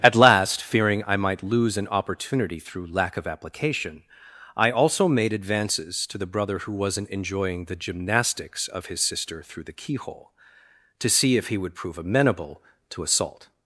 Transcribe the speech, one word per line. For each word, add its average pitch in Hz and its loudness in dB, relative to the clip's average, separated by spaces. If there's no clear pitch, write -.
At 120 8
last, 110 8
fearing 104 2
I 101 2
might 98 0
lose 110 0
an 101 -4
opportunity 98 -2
through 90 -12
lack 87 -2
of 82 -6
application, 82 -6
I 113 4
also 151 2
made 113 2
advances 101 -4
to - -12
the 98 -4
brother 98 -4
who - -8
wasn't 101 -4
enjoying 95 -4
the 92 -8
gymnastics 90 -2
of 92 -8
his 85 -8
sister - -4
through - -14
the 80 -12
keyhole, - -10
to - -2
see 127 4
if 101 -2
he 110 -2
would 92 -6
prove 87 -8
amenable 92 0
to - -10
assault. - -2